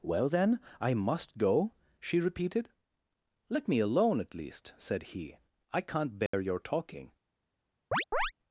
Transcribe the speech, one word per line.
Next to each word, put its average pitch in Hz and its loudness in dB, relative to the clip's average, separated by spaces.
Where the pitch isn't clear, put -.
"Well, 87 2
then, 196 4
I 123 2
must 113 -2
go?" 110 4
she - 0
repeated. 180 -2
"Let 294 -2
me 151 4
alone, 135 4
at 87 -6
least," 78 -10
said - -4
he; 82 -10
"I 175 -2
can't 151 -4
bear 101 0
your 92 -2
talking." 80 -6